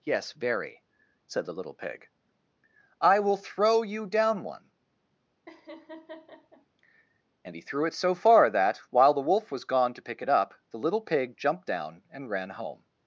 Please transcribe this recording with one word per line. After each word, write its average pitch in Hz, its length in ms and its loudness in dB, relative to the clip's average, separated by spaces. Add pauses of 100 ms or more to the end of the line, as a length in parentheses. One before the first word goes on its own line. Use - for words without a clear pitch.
"Yes, 117 280 -4
very," 117 520 -8 (440)
said - 180 -6
the 85 80 -10
little 82 220 -12
Pig; 71 340 -14 (920)
"I 190 200 4
will 202 180 0
throw 220 460 2
you 214 240 -8
down 214 340 0
one." - 300 -14 (2750)
And 90 100 -16
he 85 60 -12
threw 139 240 -4
it 165 100 -2
so 180 200 0
far 180 360 6
that, 98 280 2 (140)
while 131 200 6
the 139 160 -2
Wolf 208 240 0
was 127 140 -10
gone 127 260 2
to 123 160 -16
pick 117 140 -10
it 123 80 -4
up, 101 240 2 (160)
the 113 80 -12
little 175 220 -2
Pig 131 360 -2
jumped 165 300 -4
down 85 420 -6
and 131 220 -14
ran 95 200 -4
home. 90 360 -12 (200)